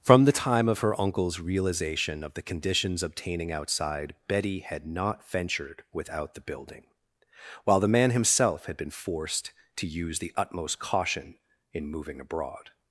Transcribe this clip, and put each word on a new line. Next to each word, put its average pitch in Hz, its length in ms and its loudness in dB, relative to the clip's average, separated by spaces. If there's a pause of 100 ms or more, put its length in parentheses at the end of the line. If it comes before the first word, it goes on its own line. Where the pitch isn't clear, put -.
From 131 240 10
the 143 60 8
time 117 360 2
of 110 120 2
her 107 200 2
uncle's 92 400 0
realization 82 840 -2
of 76 100 -12
the 87 80 -10
conditions 92 600 -2
obtaining 85 480 -6
outside 76 640 -4 (120)
Betty 98 340 -2
had 76 220 -10
not 90 460 -4
ventured 85 540 -4 (100)
without 78 400 -6
the - 80 -16
building, 67 440 -12 (800)
while 101 140 8
the 104 80 4
man 120 220 6
himself 117 560 2
had 78 120 -8
been 73 120 -6
forced - 600 -6 (240)
to - 100 -6
use 82 320 -4
the - 180 -6
utmost 87 440 -4
caution - 560 -2 (360)
in 80 140 -6
moving 73 340 -8
abroad. 69 520 -6 (180)